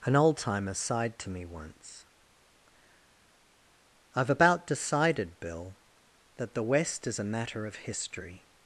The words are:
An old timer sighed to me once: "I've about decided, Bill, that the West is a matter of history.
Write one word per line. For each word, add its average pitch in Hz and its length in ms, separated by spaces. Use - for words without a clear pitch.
An 127 120
old 151 220
timer 101 360
sighed 117 460
to - 100
me 90 160
once: 80 600
"I've 127 160
about 170 340
decided, 147 720
Bill, 85 380
that 117 180
the 117 80
West 139 420
is 117 140
a 104 120
matter 113 360
of 107 80
history. - 720